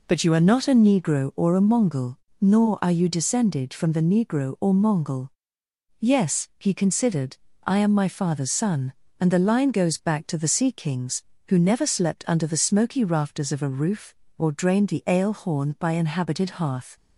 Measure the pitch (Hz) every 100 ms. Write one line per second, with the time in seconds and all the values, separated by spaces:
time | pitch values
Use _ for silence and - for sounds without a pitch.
0 | - 165 175 160 175 254 285 247 208 196
1 | 165 143 135 - 170 185 208 233 196 139
2 | 127 135 _ _ 196 220 226 196 180 170
3 | 175 170 - 247 226 143 131 - 165 160
4 | 165 208 226 156 135 135 196 190 214 190
5 | 143 131 135 _ _ _ _ _ _ _
6 | 220 277 160 - - _ 202 180 196 -
7 | 247 156 135 - - - - 196 208 202
8 | 190 - 180 143 131 - 214 151 131 -
9 | - _ 180 180 190 233 277 208 170 156
10 | - 151 - 160 156 - 262 - 156 127
11 | 123 - _ - - 185 175 233 302 -
12 | 170 - - 165 160 156 - 202 233 277
13 | 202 160 147 - 139 143 143 131 156 214
14 | - _ - - 160 147 185 190 202 147
15 | - 180 196 208 - 147 139 151 165 165
16 | 160 160 165 151 185 - 156 131 - -
17 | _